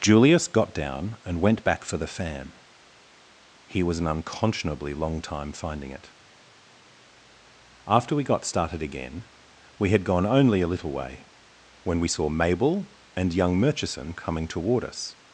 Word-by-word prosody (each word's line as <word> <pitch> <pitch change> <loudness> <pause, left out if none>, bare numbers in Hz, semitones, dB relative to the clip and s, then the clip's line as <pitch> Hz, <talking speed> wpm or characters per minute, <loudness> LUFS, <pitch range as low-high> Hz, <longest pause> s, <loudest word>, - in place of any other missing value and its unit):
Julius 115 - +8
got 110 -1 +2
down 80 +8 -5
and 85 -2 -5
went 105 +3 +4
back - - +1
for - - -4
the - - -5
fan. 75 -7 -8 1.1
He 90 - -1
was 85 -1 -1
an 85 - -1
unconscionably 80 -3 -3
long 80 +1 -4
time 75 -3 -8
finding 70 -1 -8
it. 70 - -16 1.7
After 120 +5 +3
we 145 - +1
got - - 0
started - - -2
again 65 -1 -8 0.5
we 100 -3 +2
had 105 -4 +4
gone 90 -1 +2
only 125 -5 +6
a 85 - +1
little 90 0 -4
way, 65 -2 -8 0.6
when 85 -2 0
we 85 - +1
saw 75 - 0
Mabel 90 - +1 0.2
and 90 -2 -1
young 90 0 +3
Murchison 130 - 0
coming 80 -2 -5
toward - - 0
us. - - -8
85 Hz, 155 wpm, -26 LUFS, 75-105 Hz, 1.7 s, Julius